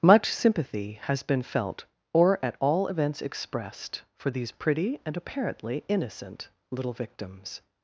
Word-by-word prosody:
Much 200 +5 +10
sympathy 130 - +1
has 140 -1 0
been 135 -2 +1
felt - - -3 0.3
or 180 +4 +7
at 125 -2 -1
all 160 +8 +3
events 150 -5 0
expressed - - -6
for 140 - -2
these 125 -3 -4
pretty 165 - 0
and 155 +1 -4
apparently 150 - -4
innocent 180 - -3 0.2
little 125 -1 -3
victims. 100 -5 -9
145 Hz, 140 wpm, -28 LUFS, 125-180 Hz, 0.3 s, Much